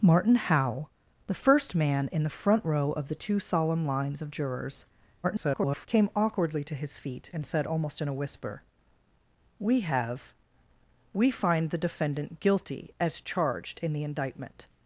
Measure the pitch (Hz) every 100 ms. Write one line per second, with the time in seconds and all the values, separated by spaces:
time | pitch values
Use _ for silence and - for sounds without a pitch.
0 | 180 170 202 240 - 151 135 117 151 _
1 | _ _ - 190 - 294 - 165 147 139
2 | 139 160 156 - 202 220 165 151 143 151
3 | 139 156 - 202 - 170 160 165 156 135
4 | 139 143 151 147 139 123 135 - - _
5 | _ _ - 208 151 135 139 143 - 220
6 | 208 208 214 - 165 156 143 139 143 -
7 | 139 127 - 165 151 160 143 160 151 -
8 | 143 135 139 - 110 107 _ _ _ _
9 | _ _ _ _ _ _ 202 254 170 131
10 | 117 123 - _ _ _ _ _ _ _
11 | _ 185 254 - 185 165 160 165 170 -
12 | 147 143 143 160 196 196 - 135 - _
13 | 170 - - - 170 87 - - 160 151
14 | 147 147 135 - - - - _